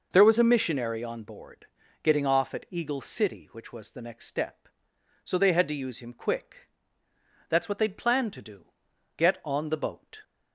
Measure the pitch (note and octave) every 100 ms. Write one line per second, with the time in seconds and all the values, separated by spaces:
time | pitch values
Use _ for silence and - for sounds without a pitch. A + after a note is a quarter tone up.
0 | _ F3+ G#3+ A3 A#3 A#3+ - C#3+ A#2 A2+
1 | A#2 A#2 G#2 G#2 C#2+ - - _ _ _
2 | D#3+ D3+ C#3 C3+ C3 B2+ - F3 D3 C#3
3 | - - G3+ G2+ D2+ A2+ - A#2 G#2+ B2+
4 | A#2 - - - C3+ _ _ _ _ _
5 | _ _ - F3+ F#3+ E3+ D3+ D3 C3 A#2
6 | A#2+ B2 - E3 _ - _ _ _ _
7 | _ _ _ _ _ E3 - G3 A3 F3+
8 | A#3 B3+ A#3 C3 A2 G2+ _ _ _ _
9 | _ - E3 F#3+ D3+ C#3+ D#3 D3 B2 E2+
10 | _ - - _ _